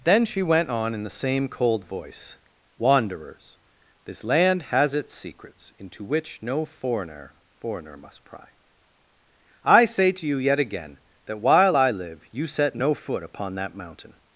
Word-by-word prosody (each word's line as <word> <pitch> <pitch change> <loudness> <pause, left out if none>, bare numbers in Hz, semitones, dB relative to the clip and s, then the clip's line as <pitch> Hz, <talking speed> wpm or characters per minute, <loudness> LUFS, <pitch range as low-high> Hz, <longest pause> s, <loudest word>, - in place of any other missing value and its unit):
Then 205 +8 +5
she 195 -3 -3
went 165 -3 +2
on 115 -1 -2
in 105 - -7
the 105 - -8
same 135 0 -1
cold 115 -6 -1
voice - - -11 0.4
"Wanderers, 115 - 0 0.5
this - - -12
land 175 +9 +3
has 145 +3 +1
its 150 - -4
secrets, - - -12
into 100 +2 -15
which 155 +8 -4
no 135 +8 -3
foreigner 105 - -7 0.2
foreigner 75 -2 -9
must 70 - -20
pry. - - -20 1.1
I 240 - +9
say 190 -5 +3
to 175 -4 -7
you 140 -1 0
yet 140 +2 +2
again 85 - -5 0.3
that 105 -1 -8
while 190 +1 +6
I 130 -1 +5
live 85 -8 -8
you 140 +8 -5
set 145 -4 -1
no 135 +6 +1
foot - - -6
upon 95 -2 -9
that 95 0 -6
Mountain. 90 -5 -15
130 Hz, 165 wpm, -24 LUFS, 100-155 Hz, 1.1 s, I